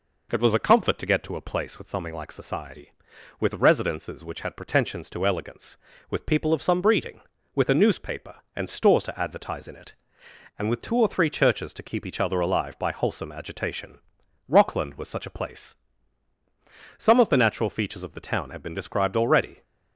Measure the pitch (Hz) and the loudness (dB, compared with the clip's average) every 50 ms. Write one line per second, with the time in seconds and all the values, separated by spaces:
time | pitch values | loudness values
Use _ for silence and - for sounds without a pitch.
0 | _ _ _ _ _ _ - 110 117 117 104 110 - - 131 220 - - - - | _ _ _ _ _ _ -2 2 4 4 4 4 6 6 4 6 6 0 -2 -2
1 | - - 98 92 - - 92 80 - - - 87 76 - - - 98 - - 95 | 0 0 0 0 0 -6 -8 -8 -6 -4 -4 -4 -4 -4 -8 -12 -8 -6 -4 -4
2 | 87 82 80 80 76 - - - - - 98 82 76 69 67 73 71 _ _ _ | -4 -4 -6 -8 -8 -8 -10 -10 -8 -6 -6 -6 -6 -10 -14 -16 -18 _ _ _
3 | _ _ - - - - - _ 107 98 - 90 113 151 165 123 98 87 80 78 | _ _ -20 -20 -20 -20 -6 _ -2 -2 0 4 4 4 6 4 0 -2 -2 -2
4 | - - 80 67 80 82 80 - - 90 - - - - - 139 120 - - - | -6 -8 -10 -10 -10 -10 -10 -6 -6 -8 -8 -8 -8 0 0 0 0 0 -6 -8
5 | 98 - - 90 95 101 95 82 76 73 - - - - - _ _ - - - | -8 -6 -4 0 0 0 0 0 -4 -10 -12 -8 -8 -8 -8 _ _ -20 -20 -20
6 | - _ - - _ - 151 151 - 156 160 147 - - 175 180 170 208 226 160 | -8 _ -4 -4 _ 0 0 2 2 2 0 2 2 2 2 4 4 2 2 2
7 | - - - - - _ _ _ _ _ _ 139 131 - 131 147 196 226 190 - | -2 -6 -16 -16 -20 _ _ _ _ _ _ 0 2 4 4 4 4 4 4 0
8 | - - 76 - _ - - - _ _ _ - 95 - - - - 104 175 110 | -4 -8 -8 -8 _ -14 -18 -18 _ _ _ -6 -4 -4 -4 4 4 6 6 6
9 | - - - - 90 80 76 82 - - 82 73 73 - 73 - - - - _ | 2 -4 -4 -4 -4 -4 -4 -10 -8 -6 -8 -8 -8 -12 -14 -14 -16 -18 -20 _
10 | _ _ _ _ - - - - - - _ - 107 110 120 - - - 226 247 | _ _ _ _ -20 -20 -20 -20 -20 -20 _ -2 0 0 0 -2 -2 -2 2 2
11 | 226 202 - - 170 151 - - 143 127 110 - - 76 - - - - - 107 | 2 2 2 0 0 0 2 2 2 2 2 2 -6 -6 -8 -10 -8 -6 -6 -6
12 | - 92 - - 104 87 92 90 87 90 95 85 73 71 69 _ 90 85 - - | -6 -6 -2 -2 -2 0 2 0 2 2 2 0 0 -2 -8 _ -4 -4 -2 0
13 | - 110 - - - 76 76 76 - - - - - 90 82 - - 71 71 - | -2 -2 -2 -4 -6 -6 -8 -10 -10 -10 -8 -4 -6 -4 -4 -6 -10 -12 -20 -20
14 | _ _ _ _ _ _ _ _ _ - 143 196 208 - - 98 78 71 67 - | _ _ _ _ _ _ _ _ _ 4 4 4 6 6 0 -2 -2 -2 -6 -8
15 | 76 - - 95 - - _ - 92 - 64 - - - - _ _ _ _ _ | -6 -4 -4 -6 -6 -8 _ -6 -6 -6 -6 -10 -10 -10 -12 _ _ _ _ _
16 | _ _ _ _ _ _ _ _ _ _ _ _ _ _ - - - - - _ | _ _ _ _ _ _ _ _ _ _ _ _ _ _ -20 -20 -20 -20 -14 _
17 | - - 233 254 233 - - 127 117 107 - - 117 104 - - 107 - - 95 | 4 6 6 6 6 4 4 4 4 4 2 0 -2 -2 0 -2 -4 -4 -4 -8
18 | 90 80 - - - - - 95 71 67 76 85 - 85 82 95 90 - - 104 | -8 -8 -10 -12 -6 -4 -4 -4 -4 -6 -10 -10 -8 -6 -6 -6 -6 -2 0 0
19 | 98 95 95 113 117 123 151 131 80 - - _ _ _ _ _ _ _ _ | 0 2 2 0 2 4 2 2 2 -2 -14 _ _ _ _ _ _ _ _